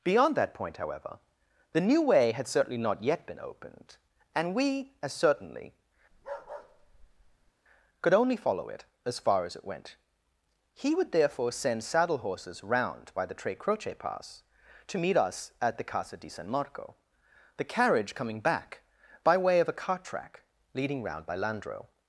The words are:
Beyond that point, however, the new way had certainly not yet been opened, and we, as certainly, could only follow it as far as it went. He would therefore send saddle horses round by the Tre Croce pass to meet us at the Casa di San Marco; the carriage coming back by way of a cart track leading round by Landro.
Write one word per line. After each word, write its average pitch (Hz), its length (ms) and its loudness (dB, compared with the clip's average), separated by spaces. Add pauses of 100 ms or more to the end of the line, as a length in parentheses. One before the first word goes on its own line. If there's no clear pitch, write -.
Beyond 247 320 4
that 113 200 0
point, 87 220 -6
however, 76 420 -8 (540)
the 165 80 4
new 262 200 4
way 160 300 6
had 120 160 -2
certainly 127 300 2
not 107 260 0
yet 147 240 0
been 87 120 -12
opened, - 580 -16 (380)
and 170 200 0
we, 269 380 -2 (100)
as 143 100 -6
certainly, 92 600 0 (2250)
could 170 120 4
only 240 240 4
follow 87 320 -2
it - 160 -14 (200)
as 123 140 -4
far 95 260 2
as 87 100 -10
it - 100 -16
went. 90 320 -12 (760)
He 294 200 0
would 370 160 0
therefore 139 400 2
send 117 320 -2
saddle 165 360 2
horses 92 440 -8
round 98 520 -2
by 92 100 -2
the 85 100 -8
Tre 98 200 -6
Croce 208 400 -4
pass - 480 -10 (440)
to 196 120 -6
meet 175 180 2
us 95 440 0
at 117 180 0
the 117 40 -8
Casa - 340 -6
di 82 120 -14
San 82 180 -12
Marco; - 480 -6 (640)
the 147 80 -4
carriage 185 480 2
coming 110 260 -6
back - 440 -2 (400)
by 170 160 6
way 185 200 4
of 165 100 4
a - 100 -6
cart 185 260 -4
track - 400 -10 (300)
leading 135 320 -4
round 80 200 -6
by 85 120 -4
Landro. 98 500 -6 (220)